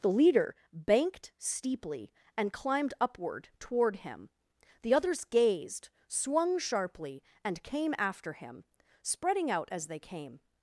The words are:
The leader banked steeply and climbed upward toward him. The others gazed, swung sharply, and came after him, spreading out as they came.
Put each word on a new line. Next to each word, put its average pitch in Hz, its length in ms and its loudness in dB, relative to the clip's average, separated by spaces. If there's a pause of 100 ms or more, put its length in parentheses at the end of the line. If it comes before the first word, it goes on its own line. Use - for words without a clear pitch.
The 202 100 4
leader 247 440 6 (180)
banked 226 640 2
steeply 151 720 -6 (260)
and 208 160 -2
climbed 277 460 -2
upward 175 500 -4 (100)
toward 240 380 0
him. 101 320 -12 (520)
The 233 120 2
others 339 300 2
gazed, 220 640 2 (180)
swung 339 520 0
sharply, 170 640 -4 (220)
and 180 160 -4
came 302 360 -2
after 185 360 -4
him, 123 300 -14 (400)
spreading 359 480 0
out 170 200 -2
as 170 160 -6
they 156 120 -10
came. 143 420 -12 (220)